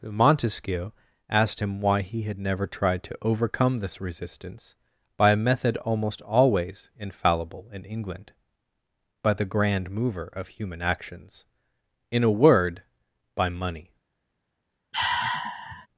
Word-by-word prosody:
Montesquieu 110 - +2 0.4
asked 105 0 +2
him 100 -1 -4
why 100 0 +3
he 110 +4 -6
had 105 -2 -6
never 100 0 -2
tried 90 -2 -1
to - - -10
overcome 115 +3 +1
this 95 -4 -7
resistance 90 -3 -10 0.4
by 105 0 +7
a - - +4
method 120 +1 +1
almost 110 -2 -3
always 105 -5 +2
infallible 90 -2 -2
in 95 -2 -11
England, 100 -2 -9 0.9
by 105 -1 +3
the 105 +1 -3
grand 100 -2 0
mover 100 -5 -3
of 95 0 -10
human 90 -4 -10
actions 90 0 -5 0.6
in 120 0 +1
a 110 - +6
word, 105 - +6 0.5
by 90 -1 +1
money. 90 -3 -7
100 Hz, 120 wpm, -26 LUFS, 90-110 Hz, 0.9 s, by